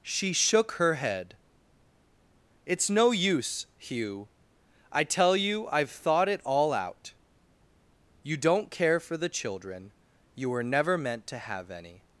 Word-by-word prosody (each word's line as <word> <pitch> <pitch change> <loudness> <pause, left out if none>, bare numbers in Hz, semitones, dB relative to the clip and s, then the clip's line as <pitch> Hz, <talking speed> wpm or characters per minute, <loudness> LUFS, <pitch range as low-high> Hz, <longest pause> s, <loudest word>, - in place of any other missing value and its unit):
She 190 -2 -2
shook 220 +7 +4
her 170 -2 +2
head. 90 - -5 1.3
"It's 180 +2 +1
no 225 +4 +5
use, 190 - 0
Hugh. 105 -4 -7 0.6
I 145 - +2
tell 180 +4 +4
you 205 +3 0
I've 150 -1 0
thought 165 +4 +2
it 200 -2 -1
all 145 +2 +2
out. 90 - -6 1.1
You 155 +3 -4
don't 175 +7 +2
care 170 -1 +2
for 165 0 -7
the 175 +2 -3
children, 95 - -8 0.4
you 130 0 -5
were 125 -1 -2
never 145 +9 +2
meant 120 -7 -6
to 125 - -9
have 95 -5 -10
any." 85 0 -17
150 Hz, 145 wpm, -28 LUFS, 115-180 Hz, 1.3 s, no